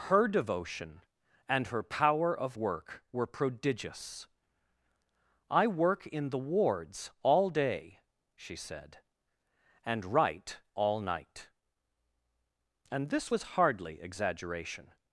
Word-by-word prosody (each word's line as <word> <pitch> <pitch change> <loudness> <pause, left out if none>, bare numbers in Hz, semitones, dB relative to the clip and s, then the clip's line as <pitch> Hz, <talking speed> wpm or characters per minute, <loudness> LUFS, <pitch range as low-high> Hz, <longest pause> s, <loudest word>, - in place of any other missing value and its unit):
Her 200 +5 +7
devotion 85 - -3 0.5
and 130 -1 +2
her 110 -3 -3
power 155 +3 +3
of 130 -3 -5
work 110 0 -5
were 120 -1 -1
prodigious. 135 -3 -3 1.2
"I - - +6
work 190 -1 +2
in 150 -2 -4
the 135 -1 -2
wards 135 - 0
all 190 0 +6
day," 150 -4 -1 0.4
she - - -12
said, - - -12 0.9
"and 115 -4 -2
write - - +1
all 105 +1 +1
night"; 90 -4 -6 1.4
and 140 +2 -3
this 290 -5 0
was 230 -2 -2
hardly 95 - +3
exaggeration. 85 -2 -5
130 Hz, 105 wpm, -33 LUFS, -, 1.4 s, Her